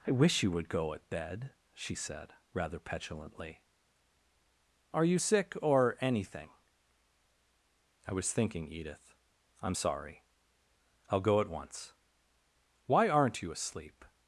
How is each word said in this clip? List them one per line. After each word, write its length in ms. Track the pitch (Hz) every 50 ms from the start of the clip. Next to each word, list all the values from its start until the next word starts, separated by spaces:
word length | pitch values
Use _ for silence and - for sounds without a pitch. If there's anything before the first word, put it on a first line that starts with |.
| -
"I 40 | -
wish 300 | 139 123 147 170 - -
you 100 | - 98
would 180 | 85 85 82 -
go 240 | - 87 80 78 76
at 160 | 78 _ _
bed," 440 | - 85 80 82 90 110 131 135 - _ _ _ _
she 220 | - - - 92
said, 380 | - - - 71 - - - - - _ _ _
rather 260 | 92 85 76 80 80
petulantly. 840 | _ - 85 80 - - 85 78 78 78 - - 85 80 82 _ _ _ _ _ _ _ _ _ _ _ _ _ _ _ _ _ _ _ _ _ _ _ _ _ _ _ -
"Are 120 | 160 165
you 140 | 170 180
sick, 380 | 175 - - 214 208 185 - - -
or 360 | - 151 139 131 127 120 - -
anything?" 500 | 131 131 127 107 95 - - 80 76 80 - _ _ _ _ _ _ _ _ _ _ _ _ _ _ _ _ _ _ _ _ _ _ _ _ _ _ _ _ _ _
"I 60 | -
was 200 | 101 92 - -
thinking, 360 | - - 110 98 - 87 80 76
Edith. 460 | 78 82 80 78 69 - _ - - _ _ _ _ _ _ _ _ _
I'm 160 | - 95
sorry. 520 | 92 - - 85 71 71 73 76 73 - _ _ _ _ _ _ _ _ _ _ _ _ _ _ _ _ _ -
I'll 100 | 104 98
go 200 | 95 107 104 104
at 80 | 104
once. 460 | 95 82 76 69 - - - - - _ _ _ _ _ _ _ _ _ _ _ _ _ _ _ _ _ _ _
Why 220 | - 131 185 226
aren't 340 | 208 151 147 143 120 104 -
you 100 | - 85
asleep?" 520 | 78 - - - - 85 78 76 _ _ - - _ _ _